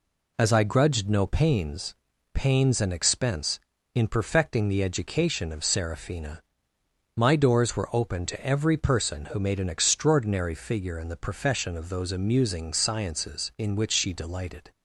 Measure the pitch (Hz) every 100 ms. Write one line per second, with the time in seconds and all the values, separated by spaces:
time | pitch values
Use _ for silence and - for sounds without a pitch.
0 | _ _ _ - 113 113 107 127 156 120
1 | 98 104 98 - 160 117 76 82 - -
2 | _ _ _ - 135 131 135 120 98 87
3 | - - 127 90 - - _ _ _ 127
4 | 110 117 - 160 156 117 104 98 95 90
5 | 95 - 170 - 82 78 - 104 85 82
6 | - 87 76 80 _ _ _ _ _ _
7 | _ - 120 156 139 117 120 - 95 117
8 | 117 87 90 - 131 143 156 156 - 120
9 | - 73 76 104 98 98 92 - - -
10 | 147 156 107 98 87 78 - 113 90 82
11 | 82 82 - 101 139 120 92 85 85 92
12 | 90 92 98 127 120 87 80 80 - 110
13 | 95 82 - - - - 107 101 110 -
14 | 101 85 82 92 90 - - _